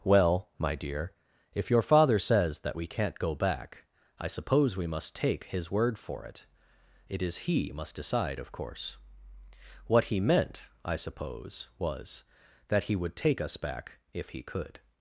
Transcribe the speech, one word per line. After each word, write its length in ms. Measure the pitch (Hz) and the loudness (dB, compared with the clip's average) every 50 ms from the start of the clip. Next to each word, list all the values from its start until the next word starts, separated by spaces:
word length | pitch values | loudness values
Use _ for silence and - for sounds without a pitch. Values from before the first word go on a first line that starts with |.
| - | 6
"Well, 460 | 95 98 98 90 85 87 90 - _ _ | 6 6 8 8 6 4 2 0 _ _
my 160 | - 82 73 78 | -2 -2 -2 0
dear, 400 | 71 - 71 71 73 82 90 _ _ _ _ _ _ _ _ _ | -2 -4 -4 -2 -4 -4 -6 _ _ _ _ _ _ _ _ _
if 160 | 98 98 - | -4 0 4
your 140 | 120 117 110 | 4 2 6
father 340 | - 151 151 156 139 113 | 6 6 6 8 6 4
says 440 | 98 - - 117 104 90 80 73 - | 2 4 4 4 4 4 2 -2 -4
that 160 | - 71 - | -6 -6 -4
we 120 | 85 85 | -4 -6
can't 320 | - - - 107 90 - - | -6 -2 -2 -2 -2 -2 -2
go 160 | - 82 78 | -2 -2 0
back, 500 | 73 98 95 80 - - - - - _ _ _ _ _ _ _ | 0 0 0 0 -2 -6 -14 -18 -20 _ _ _ _ _ _ _
I 120 | _ - 87 | _ -6 -6
suppose 480 | - - 82 - 139 147 143 123 92 | -4 -6 0 2 4 4 4 2 0
we 100 | 95 85 | -2 -2
must 280 | 82 78 80 - - - | -2 -2 -4 -6 -6 -4
take 300 | - - 139 92 - - | -2 0 0 0 -2 -4
his 280 | - - 92 85 82 | -6 -6 -6 -4 -2
word 260 | 92 104 113 123 113 - | 0 0 0 0 -2 -4
for 260 | - - 69 53 55 | -8 -8 -8 -8 -8
it. 220 | 57 - - - _ _ _ _ _ _ _ _ _ _ _ _ _ | -12 -14 -16 -20 _ _ _ _ _ _ _ _ _ _ _ _ _
It 140 | 98 87 | -4 -2
is 260 | 92 87 - - - - | -2 -2 -2 -4 -2 0
he 240 | 175 135 - - | 0 0 0 -2
must 240 | - 73 76 - - | -4 -6 -8 -6 -6
decide 420 | - 82 - - 120 98 73 69 - | -6 -4 0 0 0 0 -2 -4 -6
of 140 | 64 - | -8 -10
course. 440 | - - 73 55 - - - - - - - - - - - - - - - - - - - - - - - | -8 -8 -8 -8 -8 -10 -10 -10 -10 -12 -20 -20 -20 -20 -20 -20 -20 -20 -20 -20 -20 -20 -20 -20 -20 -20 -2
What 180 | - 110 117 110 | 4 4 4 4
he 160 | - 110 95 | 4 0 2
meant 420 | 95 123 170 170 85 - - - - - _ _ _ | 4 4 4 2 2 0 -6 -16 -16 -18 _ _ _
I 120 | - 82 | -4 -2
suppose 720 | 78 - - - - 73 69 60 57 60 - - - - - _ _ | -2 -4 -6 -8 -8 -8 -8 -8 -10 -10 -8 -8 -10 -10 -12 _ _
was, 460 | 90 80 69 67 - - - - - _ _ _ _ - _ _ _ | -4 -4 -2 -4 -8 -8 -8 -8 -8 _ _ _ _ -20 _ _ _
that 160 | _ 104 101 - | _ 0 0 2
he 120 | - 107 | 0 -2
would 200 | 92 87 82 - | -2 -2 -4 -6
take 260 | - - 156 135 - | 0 0 0 2 2
us 160 | 78 73 - | -2 -4 -4
back 400 | - - 73 65 60 - - - _ _ _ _ | -4 -4 -6 -6 -8 -10 -14 -20 _ _ _ _
if 160 | 87 80 - | -8 -8 -6
he 140 | - 64 - | -10 -12 -12
could." 380 | - - 95 - - - - _ _ _ _ | -6 -6 -6 -6 -6 -12 -20 _ _ _ _